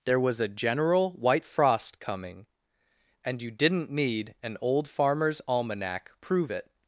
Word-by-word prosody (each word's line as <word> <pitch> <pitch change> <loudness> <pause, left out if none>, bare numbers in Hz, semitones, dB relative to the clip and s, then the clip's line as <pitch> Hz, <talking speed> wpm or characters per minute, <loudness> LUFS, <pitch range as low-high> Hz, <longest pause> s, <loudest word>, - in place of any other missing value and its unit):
There 125 0 +4
was 125 -2 +1
a - - +2
general 155 - +2
white 130 -8 +2
frost - - +2
coming, 95 0 -9 0.8
and 125 -1 -4
you 120 - -7
didn't 155 +6 +2
need 115 -7 -1
an 115 -3 -7
Old 140 +4 +1
Farmer's 150 +2 +1
Almanac 105 -7 -2
prove 180 -4 0
it. - - -6
125 Hz, 150 wpm, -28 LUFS, 110-150 Hz, 0.8 s, There